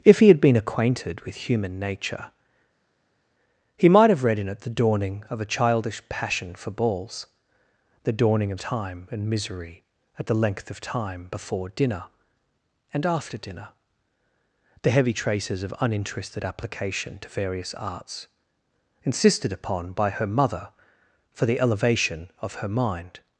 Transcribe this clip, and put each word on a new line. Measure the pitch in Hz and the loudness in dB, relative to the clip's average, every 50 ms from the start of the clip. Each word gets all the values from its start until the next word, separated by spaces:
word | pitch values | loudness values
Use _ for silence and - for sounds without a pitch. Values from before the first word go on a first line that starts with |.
| _ | _
If | 214 196 | 10 10
he | - 220 208 | 12 12 10
had | 180 147 | 10 10
been | - 147 123 | 8 6 6
acquainted | 113 104 - - - 113 120 131 - - 87 85 - | 6 2 0 -2 0 0 0 0 0 -4 -10 -10 -8
with | - - 95 - - | -10 -14 -12 -10 -2
human | - 123 110 101 92 92 | -2 -2 0 -2 -4 -6
nature, | 95 98 101 98 - - - - - - - _ _ _ _ _ _ _ _ _ _ _ _ _ _ _ _ _ _ _ _ _ _ _ _ _ _ _ _ _ | -6 -4 -6 -6 -6 -6 -8 -8 -10 -12 -16 _ _ _ _ _ _ _ _ _ _ _ _ _ _ _ _ _ _ _ _ _ _ _ _ _ _ _ _ _
he | - - 170 | 4 6 8
might | 180 208 226 226 | 8 8 6 6
have | 196 139 127 | 4 2 2
read | 117 110 104 | 0 0 0
in | 98 95 | -4 -6
it | 101 - | -8 -8
the | - 123 | -10 -8
dawning | 113 - 120 110 107 101 101 95 98 104 104 - | -2 0 2 2 2 0 -2 -4 -6 -10 -10 -12
of | 127 110 | -8 -8
a | 107 - | -6 -6
childish | - - 123 117 117 113 110 117 101 - _ _ | -2 0 2 2 2 0 -2 -4 -8 -10 _ _
passion | - - - 107 - - 101 90 85 | -8 -8 -6 -6 -6 -6 -8 -10 -14
for | - - 113 | -10 -10 -10
balls, | 98 - 117 117 101 87 95 113 - - - _ _ _ _ _ _ _ _ _ _ _ _ _ _ _ _ | -4 -2 -2 -2 -2 -4 -8 -10 -12 -16 -16 _ _ _ _ _ _ _ _ _ _ _ _ _ _ _ _
the | 127 | -4
dawning | 110 104 120 107 110 107 104 98 | 0 2 4 4 4 2 0 -2
of | 98 | -4
time | 90 - - 127 117 101 95 90 90 90 - | -6 -6 -6 -4 -4 -4 -8 -10 -14 -12 -10
and | 117 107 104 107 | -8 -6 -2 -2
misery | 113 107 101 - 95 90 85 85 82 - _ _ _ _ _ _ _ - | -2 -2 -4 -6 -10 -12 -12 -14 -16 -20 _ _ _ _ _ _ _ -12
at | - | -2
the | - 117 | -2 0
length | 110 110 107 95 - - - | 2 2 0 -2 -4 -10 -14
of | 104 - | -14 -12
time | - - - 127 107 95 92 90 90 90 | -12 -8 -6 -6 -6 -6 -8 -12 -12 -10
before | - 104 - - 110 95 92 92 | -10 -10 -8 -6 -6 -6 -6 -8
dinner | - - 143 127 107 85 87 - _ _ _ _ _ _ _ _ _ _ _ _ _ _ _ _ | -2 -2 -2 0 0 -6 -10 -16 _ _ _ _ _ _ _ _ _ _ _ _ _ _ _ _
and | - 147 151 | -6 -4 -2
after | 180 170 151 - - - | -2 -2 -4 -4 -8 -12
dinner, | 107 - 101 90 85 104 - _ _ _ _ _ _ _ _ _ _ _ _ _ _ _ _ _ _ _ _ _ - | -12 -12 -12 -14 -14 -16 -18 _ _ _ _ _ _ _ _ _ _ _ _ _ _ _ _ _ _ _ _ _ -2
the | - - | 0 2
heavy | 107 139 127 123 | 4 4 2 2
traces | 110 - - 117 107 104 - - 107 90 | 0 -2 -2 -2 -2 -2 -2 -4 -6 -6
of | 98 92 - - | -6 -8 -4 -2
uninterested | 135 117 107 101 98 - - 107 101 - - 107 | -2 0 0 -2 -4 -6 -8 -10 -10 -8 -8 -8
application | 98 95 - - - 101 - - 107 98 92 - - 117 - 95 | -8 -8 -8 -8 -10 -10 -8 -6 -6 -6 -6 -6 -8 -10 -12 -14
to | - - | -16 -10
various | - - 101 92 92 92 90 - - | -6 -6 -4 -4 -4 -6 -8 -10 -12
arts, | - - 98 90 - - - - - - _ _ _ _ _ _ _ _ _ _ _ _ _ _ _ _ | -10 -10 -10 -10 -10 -14 -14 -16 -16 -16 _ _ _ _ _ _ _ _ _ _ _ _ _ _ _ _
insisted | 147 - - - 214 - - - 98 | -4 -2 4 4 4 4 4 -4 -6
upon | 95 - - - 98 90 85 92 | -6 -6 -6 -6 -4 -4 -4 -6
by | 92 - 104 101 | -2 0 0 0
her | 101 - 110 | 0 -2 -4
mother | 98 104 131 143 120 107 - - - _ _ _ _ _ _ _ _ _ _ _ _ | -2 2 2 2 2 0 -6 -10 -14 _ _ _ _ _ _ _ _ _ _ _ _
for | _ - 139 | _ -2 0
the | 113 120 135 | 0 2 2
elevation | 127 120 110 101 - 120 117 - - - 82 78 85 87 _ _ | 2 2 2 2 2 2 2 2 0 -4 -4 -10 -12 -16 _ _
of | - 101 - | -10 -10 -8
her | - - 98 | -8 -6 -4
mind. | 104 123 127 110 92 85 87 92 - - _ _ _ | -2 -2 -2 -2 -2 -6 -10 -14 -20 -20 _ _ _